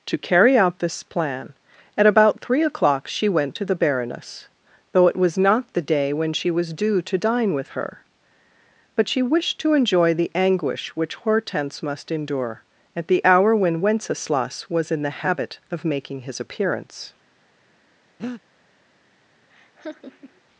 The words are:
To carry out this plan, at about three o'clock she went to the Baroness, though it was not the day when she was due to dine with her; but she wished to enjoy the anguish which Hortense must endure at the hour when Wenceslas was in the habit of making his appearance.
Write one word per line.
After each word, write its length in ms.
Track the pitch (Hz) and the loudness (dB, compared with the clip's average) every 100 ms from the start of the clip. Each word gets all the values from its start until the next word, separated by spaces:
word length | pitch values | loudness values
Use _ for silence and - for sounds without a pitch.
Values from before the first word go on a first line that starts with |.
| - | -6
To 100 | 147 | -6
carry 400 | - 175 233 262 | 2 4 6 6
out 220 | 185 - | 2 0
this 240 | 170 - | -6 -6
plan, 500 | - 175 151 131 135 - _ - _ | -8 -4 -4 -4 -10 -18 _ -20 _
at 120 | - 208 | 4 6
about 320 | 208 214 - | 6 4 2
three 240 | - 262 | -2 0
o'clock 440 | 320 - 156 160 - | 0 2 2 2 -4
she 220 | - 208 | -2 0
went 260 | 165 143 | 2 -2
to 100 | - | -4
the 100 | 190 | -4
Baroness, 720 | 180 160 131 120 143 - - - _ _ _ _ | 0 2 0 -4 -8 -14 -20 -20 _ _ _ _
though 160 | 185 180 | 4 4
it 80 | - | 4
was 200 | 180 185 | 0 2
not 360 | 190 226 - | 2 2 0
the 80 | - | -6
day 320 | 143 147 139 | 0 0 0
when 180 | 147 160 | -2 -2
she 200 | 156 180 | -2 -2
was 220 | 170 170 | -2 -4
due 280 | 160 214 202 | -2 0 0
to 160 | 170 185 | -2 -2
dine 360 | 214 240 220 | 0 0 0
with 160 | 143 131 | -2 -4
her; 360 | 131 - - _ _ _ _ _ _ _ _ _ | -6 -8 -10 _ _ _ _ _ _ _ _ _
but 140 | - 214 | -2 0
she 120 | 254 | 0
wished 380 | 247 320 - - | 0 0 -2 -4
to 140 | 311 | 0
enjoy 400 | 302 233 180 170 | 2 2 2 2
the 180 | 165 170 | 2 -2
anguish 600 | 185 190 185 151 143 - | 0 2 2 -2 -6 -8
which 200 | - 160 | -6 -6
Hortense 680 | - 220 214 - 165 143 - | -4 -2 -2 0 -4 -4 -6
must 280 | 151 143 - | -8 -8 -6
endure 520 | 160 147 139 120 113 _ _ _ | -6 -4 -4 -4 -8 _ _ _
at 140 | 175 165 | -10 0
the 140 | 185 | 2
hour 300 | - 180 208 | 6 4 4
when 260 | 220 185 165 | 2 2 0
Wenceslas 880 | 202 220 - 151 - 143 123 - - | 0 -2 -4 -8 -2 -2 -2 -8 -4
was 220 | 165 156 | -4 -2
in 120 | 156 | -4
the 160 | 147 - | -4 -4
habit 400 | 170 170 117 - _ | -4 -2 -6 -10 _
of 160 | - | -6
making 360 | 165 143 - 135 | -4 -4 -6 -12
his 180 | 123 - | -10 -10
appearance. 720 | 120 - 190 117 117 - - _ _ _ _ _ _ _ _ _ _ _ 247 240 _ _ _ _ _ _ _ _ _ _ _ _ _ _ 320 - 269 _ 277 _ _ | -10 -4 -2 -2 -6 -18 -20 _ _ _ _ _ _ _ _ _ _ _ -12 -12 _ _ _ _ _ _ _ _ _ _ _ _ _ _ -16 -16 -20 _ -20 _ _